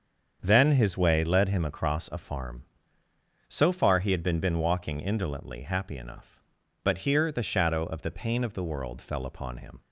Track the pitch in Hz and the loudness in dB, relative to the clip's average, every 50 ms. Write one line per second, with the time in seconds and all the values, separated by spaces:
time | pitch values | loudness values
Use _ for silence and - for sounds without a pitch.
0 | _ _ _ _ _ _ _ _ - 90 104 120 139 151 147 131 117 98 - 92 | _ _ _ _ _ _ _ _ 2 4 6 6 6 6 6 4 4 2 2 2
1 | 90 85 80 80 80 82 87 95 101 95 101 92 80 76 - - - 78 76 76 | 4 4 4 4 2 4 4 4 4 2 0 0 -2 -2 -4 -2 -2 -2 -2 -2
2 | - - 76 - - - 76 67 64 62 58 60 65 _ _ _ _ _ _ _ | -4 -6 -8 -10 -8 -8 -8 -8 -6 -8 -10 -12 -14 _ _ _ _ _ _ _
3 | _ _ _ _ _ _ _ _ _ _ - - 147 175 180 - 131 104 92 92 | _ _ _ _ _ _ _ _ _ _ 0 2 2 2 2 2 4 4 4 4
4 | 95 104 95 87 85 90 85 82 87 92 85 82 80 85 87 90 - - 120 110 | 2 0 0 0 0 0 0 0 0 0 0 0 0 0 0 -2 -2 -6 -6 -4
5 | 82 95 107 107 95 78 71 71 67 - 62 58 69 78 95 92 98 - 78 65 | -4 -4 -2 -2 -2 -4 -6 -8 -8 -10 -12 -12 -6 -4 -4 -4 -4 -6 -10 -10
6 | 57 58 55 55 - _ _ _ _ _ _ _ _ _ _ _ _ - 92 92 | -10 -12 -14 -16 -18 _ _ _ _ _ _ _ _ _ _ _ _ -2 -2 0
7 | - 143 139 147 160 160 151 - 110 - - 101 87 82 80 80 82 - 82 78 | 0 0 0 2 0 0 -2 -4 -4 -2 0 2 2 2 2 0 -2 -4 -6 -6
8 | - 82 - - - 113 117 123 127 110 - 98 90 82 76 69 65 60 58 - | -6 -6 -8 -4 -4 -2 -2 -2 -2 -2 -4 -4 -4 -4 -4 -4 -4 -6 -8 -12
9 | - - 76 67 65 65 - - 67 64 62 62 65 55 - - _ _ | -8 -6 -6 -4 -4 -6 -8 -8 -8 -8 -8 -10 -12 -14 -16 -20 _ _